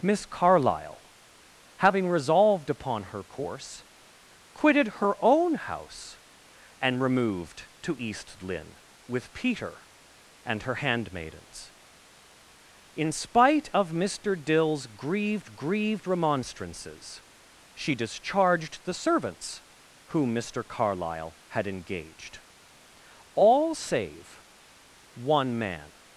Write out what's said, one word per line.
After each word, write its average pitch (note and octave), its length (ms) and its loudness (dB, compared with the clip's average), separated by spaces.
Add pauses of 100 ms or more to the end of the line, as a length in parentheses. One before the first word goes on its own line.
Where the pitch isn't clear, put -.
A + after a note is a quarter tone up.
Miss G3 220 0
Carlyle, A2+ 840 2 (640)
having F#3 320 4
resolved E3+ 640 4
upon A#2 340 -4
her F#2+ 180 -8
course, - 640 -12 (680)
quitted C#4 440 4
her G3+ 240 2
own D#4+ 300 6
house, - 680 -8 (600)
and B2+ 200 0
removed A#2+ 720 0 (140)
to E3+ 160 -4
East - 420 -10
Lynne E2 380 -10 (260)
with A#2+ 280 -6
Peter G#2+ 540 -6 (540)
and G#2+ 220 -6
her B2 120 -4
handmaidens. F#2 1000 -6 (1200)
In D#3 160 0
spite C#4 640 4
of F3 200 2
Mister F#3+ 420 -2
Dill's D#3 520 2
grieved F#3 640 -4
grieved G3+ 640 -2
remonstrances, B2 1120 -4 (540)
she - 180 -2
discharged E3+ 880 0
the F#3 100 -4
servants F3 680 -2 (440)
whom C3+ 280 0
Mister A#2 300 -4
Carlyle E2 760 -4 (100)
had G2+ 200 -4
engaged, F2 720 -10 (960)
all C#4 400 6
save E2+ 680 -6 (720)
one C3 420 0
man. F2 360 -6 (240)